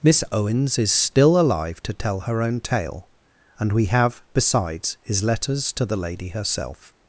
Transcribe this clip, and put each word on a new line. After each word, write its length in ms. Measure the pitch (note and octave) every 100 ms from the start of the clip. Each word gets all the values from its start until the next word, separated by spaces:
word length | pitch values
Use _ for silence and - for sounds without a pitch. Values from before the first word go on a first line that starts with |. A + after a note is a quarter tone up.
Miss 200 | D3+ D#3 -
Owens 480 | G#2+ G#2 A#2+ C#3 -
is 120 | G#2+
still 480 | - - C3 D3 F3+
alive 440 | D#3+ E2+ E2 E2+
to 100 | -
tell 280 | G2+ A2 F#2+
her 200 | F#2+ A2+
own 180 | A#2 A#2+
tale, 480 | - A#2 E2 - - _ _ _ _ -
and 160 | G#2+
we 120 | G#2+ G#2+
have 360 | B2 A#2+ - _
besides 640 | - - B2 F2 F#2 - -
his 200 | - G2
letters 520 | G#2+ A2 - C#3 -
to 100 | -
the 140 | A2 G#2
lady 320 | F2 F2 F2+
herself. 640 | G#2 G2+ - B1+ - - _